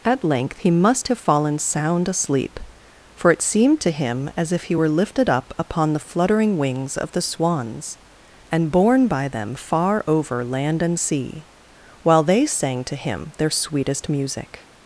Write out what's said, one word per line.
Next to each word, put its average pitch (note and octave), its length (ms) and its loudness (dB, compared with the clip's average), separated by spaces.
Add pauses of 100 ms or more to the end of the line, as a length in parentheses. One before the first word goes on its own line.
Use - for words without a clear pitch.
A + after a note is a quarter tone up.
At B3+ 200 0
length C#3 360 -2
he F3+ 120 2
must F#3 380 4
have A#3+ 100 -2
fallen D3+ 400 0
sound E3+ 500 -2
asleep, - 500 -2 (540)
for - 180 4
it - 100 2
seemed C4+ 400 4
to F3 100 0
him C#3 440 -4
as E3 160 -2
if F3 120 -2
he F3 120 -2
were D#3+ 160 2
lifted G3 380 2
up B2+ 300 0
upon D#3 360 0
the D3+ 60 -2
fluttering G#3 580 0
wings C3+ 380 -2
of - 160 -6
the F3 100 -2
swans D3 760 -4 (540)
and E3 200 0
borne A#3 360 4
by C#3+ 200 -2
them A#2 280 -6
far F3+ 520 -2
over C#3+ 360 0
land C#3+ 380 -2
and E3+ 180 0
sea, D#3 520 -4 (540)
while D#3+ 200 6
they G#3 240 4
sang B2+ 380 -4
to - 100 -6
him C#3 440 -6
their D#3 120 0
sweetest - 580 -4
music. - 600 -6 (160)